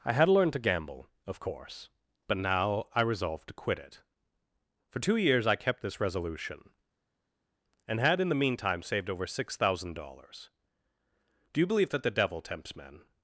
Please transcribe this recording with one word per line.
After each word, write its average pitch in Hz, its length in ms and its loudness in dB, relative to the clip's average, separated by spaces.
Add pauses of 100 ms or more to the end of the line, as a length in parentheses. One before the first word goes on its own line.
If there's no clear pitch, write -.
I 120 100 -2
had 156 160 6
learned 190 240 4
to 135 60 -4
gamble, 80 460 -2 (220)
of 95 120 -8
course, - 500 -10 (380)
but 104 100 0
now 95 580 0
I 117 80 4
resolved 92 460 -2
to - 60 -14
quit 95 240 -2
it. 69 220 -18 (880)
For - 100 -10
two 190 180 2
years 131 300 4
I 104 100 4
kept - 260 -2
this - 180 -6
resolution, 85 720 -4 (1160)
and 113 140 -2
had 165 180 4
in 185 100 0
the 156 60 2
meantime 117 480 0
saved 101 260 -4
over 92 160 -4
six - 320 -6
thousand 90 380 0
dollars. 67 540 -14 (1040)
Do 151 80 0
you 185 60 6
believe 202 240 2
that 143 120 -2
the 120 80 2
devil 92 300 0
tempts - 340 -10
men? 73 300 -18 (180)